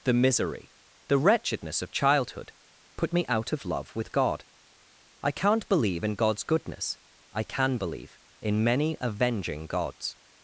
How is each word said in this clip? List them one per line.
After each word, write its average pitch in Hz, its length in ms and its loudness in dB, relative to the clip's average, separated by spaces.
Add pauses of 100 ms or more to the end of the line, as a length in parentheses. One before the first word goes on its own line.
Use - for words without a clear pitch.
the 123 100 4
misery, 120 600 2 (340)
the 139 100 4
wretchedness 135 640 0
of 92 100 -8
childhood - 600 0 (440)
Put - 180 -2
me 107 160 2
out 110 240 0
of 143 100 -6
love 76 320 -6
with 110 160 -4
God. 117 320 0 (800)
I 147 100 0
can't 214 380 0
believe 101 340 2
in 107 120 0
God's 110 280 0
goodness; - 540 -2 (340)
I 110 120 -2
can 131 340 0
believe 78 400 -6 (220)
In 107 240 2
many 143 380 2
avenging 104 640 -2
gods. 82 500 -4 (280)